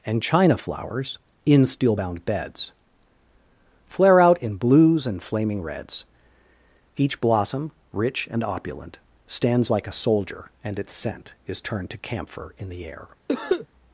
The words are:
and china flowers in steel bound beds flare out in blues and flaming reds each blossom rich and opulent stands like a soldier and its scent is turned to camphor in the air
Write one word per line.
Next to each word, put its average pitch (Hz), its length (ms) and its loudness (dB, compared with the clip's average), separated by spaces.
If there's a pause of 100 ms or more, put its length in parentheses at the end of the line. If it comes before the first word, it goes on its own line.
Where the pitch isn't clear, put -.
and 113 200 -2
china 170 340 4
flowers - 600 -10 (260)
in 143 220 6
steel 117 280 0
bound 90 320 -6
beds - 480 -6 (1160)
flare 185 320 6
out 175 200 6
in 107 140 -4
blues 139 540 4
and 95 120 -6
flaming 107 400 -4
reds 78 440 -10 (920)
each 139 240 -2
blossom 117 520 0 (200)
rich 113 380 -4
and 113 140 -2
opulent 85 560 -10 (300)
stands 120 400 2
like 107 160 0
a 101 60 -10
soldier - 600 -2 (100)
and 101 160 -8
its 98 140 -4
scent - 420 0 (140)
is 92 120 -6
turned 95 300 -8
to - 80 -12
camphor - 600 -10
in 98 100 -12
the 90 160 -12
air 71 240 -16 (840)